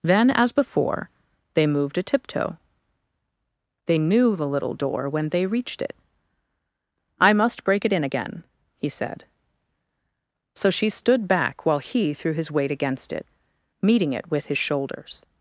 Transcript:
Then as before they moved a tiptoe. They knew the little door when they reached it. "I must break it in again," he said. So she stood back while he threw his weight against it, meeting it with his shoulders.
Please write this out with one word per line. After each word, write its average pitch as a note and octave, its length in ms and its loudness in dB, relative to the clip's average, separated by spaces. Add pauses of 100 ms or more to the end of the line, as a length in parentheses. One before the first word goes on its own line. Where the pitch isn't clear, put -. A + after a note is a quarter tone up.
Then G#3 280 4
as A#3+ 200 2
before - 600 -2 (420)
they D#3 140 4
moved C#3+ 300 0
a F#3 60 -2
tiptoe. - 540 -4 (1300)
They E3 140 2
knew G#3 360 4
the D#3 120 -4
little C#3 260 -2
door C3+ 340 -2
when D3+ 220 -2
they F3+ 160 0
reached A#3 360 -6
it. - 140 -6 (1200)
"I G3+ 140 8
must G#3+ 320 0
break G3 180 2
it G#3 80 0
in E3 120 0
again," C3+ 420 -6 (320)
he D3 100 -4
said. - 380 -8 (1300)
So G3 140 2
she G#3+ 180 0
stood A#3 400 0
back F3 400 -2
while D3 120 2
he D#3 360 -2
threw D#3+ 180 -4
his D#3 180 -4
weight C#3+ 200 0
against C3+ 420 -4
it, - 140 -8 (560)
meeting F#3+ 300 2
it - 180 -6
with D3 160 -2
his C#3+ 120 -4
shoulders. - 720 -6 (140)